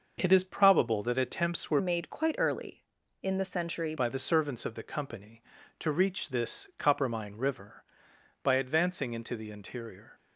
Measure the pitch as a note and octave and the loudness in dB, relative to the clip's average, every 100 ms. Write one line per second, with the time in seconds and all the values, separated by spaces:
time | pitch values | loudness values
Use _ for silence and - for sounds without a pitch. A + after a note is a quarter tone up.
0 | _ - E3+ F#3 F#3 - G3 F#3 A#2 G#2+ | _ -4 4 4 4 4 6 8 4 2
1 | G#2+ B2 B2+ - E3+ E3+ - D3 F#3 F3 | 2 0 0 -2 -2 -2 0 2 2 -2
2 | - - D#4+ - D#3 C3 - - _ _ | -6 -2 -2 0 0 -2 -6 -14 _ _
3 | _ _ F#3+ F#3+ F#3+ F#3 E3+ - E3 D#3 | _ _ -2 0 0 -2 -2 -4 -4 0
4 | A#2+ C3 - D#3+ D3 B2 B2 A2+ - - | 0 0 2 2 2 -4 -4 -6 -6 -6
5 | C#3 G2 G#2 A2+ _ - - _ D#3+ D3 | -6 -10 -12 -20 _ -20 -20 _ -2 2
6 | F#3+ F#3+ - B2+ A#2 - - - D3+ C#3 | 0 0 -2 -2 -2 -4 -6 0 2 2
7 | B2+ A2+ G#2 G#2 C3+ B2 G#2 - _ _ | 0 -2 -6 -2 -2 -2 -16 -20 _ _
8 | - - _ _ C3+ C3 C3 D#3+ F3+ - | -20 -20 _ _ 0 0 2 0 0 -2
9 | B2+ A#2 A2+ A2+ G#2+ G#2 F#2+ B2 A#2 F#2+ | -4 -4 -4 -6 -6 -10 -8 -8 -8 -12
10 | A2+ - _ | -18 -20 _